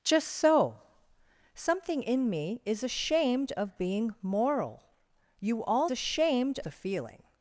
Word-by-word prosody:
Just 315 -1 +4
so! 315 -4 +4 0.7
Something 335 -3 -1
in 245 +1 +1
me 185 +7 -4
is 215 +3 -2
ashamed 270 0 +1
of 195 0 -5
being 200 +4 -2
'moral.' 220 +9 -1 0.6
(You 225 +2 -2
all 255 - +2
ashamed 270 0 +1
the 160 - -8
feeling!) 145 - -7
245 Hz, 120 wpm, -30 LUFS, 200-300 Hz, 0.7 s, Just